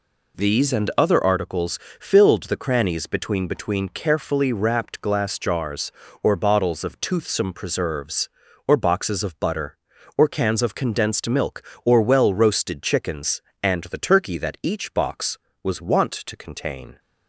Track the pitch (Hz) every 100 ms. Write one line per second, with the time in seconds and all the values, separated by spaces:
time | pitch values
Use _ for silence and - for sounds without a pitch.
0 | _ _ _ - 101 110 139 117 104 -
1 | 165 175 92 90 90 92 87 - - -
2 | - 196 196 107 - 98 - 123 101 82
3 | - 95 - 101 92 95 - 101 95 -
4 | 160 151 - 143 135 110 110 117 110 -
5 | 104 101 101 - - 85 78 73 - -
6 | - - 107 95 104 104 92 80 90 -
7 | - 170 - - 95 87 92 90 85 76
8 | 71 - - _ _ _ - 143 92 90
9 | - 98 98 - 87 80 73 _ _ _
10 | - - 151 - 113 110 120 - 127 107
11 | 107 107 - 135 98 - - - - 120
12 | 110 135 113 95 110 - - 76 - 135
13 | - 76 71 - _ _ 98 90 - 76
14 | - 190 - 82 78 - 156 208 - -
15 | 69 - - - _ _ 95 90 85 160
16 | 156 - - - - 76 78 67 60 65
17 | _ _